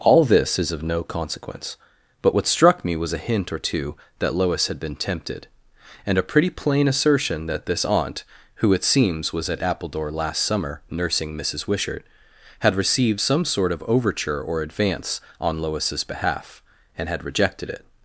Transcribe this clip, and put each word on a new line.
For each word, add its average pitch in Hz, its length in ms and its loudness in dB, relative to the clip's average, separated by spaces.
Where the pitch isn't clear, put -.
All 143 240 8
this 95 320 4
is 85 140 -2
of 78 100 -4
no 82 220 -2
consequence; - 720 -8
but 98 100 6
what 101 140 2
struck - 360 4
me 85 120 0
was 80 180 -4
a 85 80 -6
hint 104 320 -2
or 78 60 -6
two 73 360 -4
that 71 160 0
Lois 87 320 2
had 76 140 -6
been 73 160 -6
tempted; - 500 -6
and 95 100 4
a 92 60 2
pretty 165 260 2
plain 143 380 0
assertion 135 580 0
that 78 220 -4
this - 180 0
aunt, - 380 0
who 104 180 4
it 90 100 2
seems 82 480 2
was 82 160 -4
at 85 140 -4
Appledore 80 500 -4
last 78 300 -4
summer 78 480 -2
nursing 82 460 -2
Missus - 320 -6
Wishart, - 380 -2
had 101 160 4
received 104 440 2
some 156 240 0
sort 92 280 0
of 82 160 -4
overture 113 520 0
or 80 220 -4
advance 85 580 -2
on 80 220 0
Lois's 78 420 -4
behalf, - 580 -4
and 82 100 -6
had 80 160 -6
rejected 76 460 -2
it. - 160 -12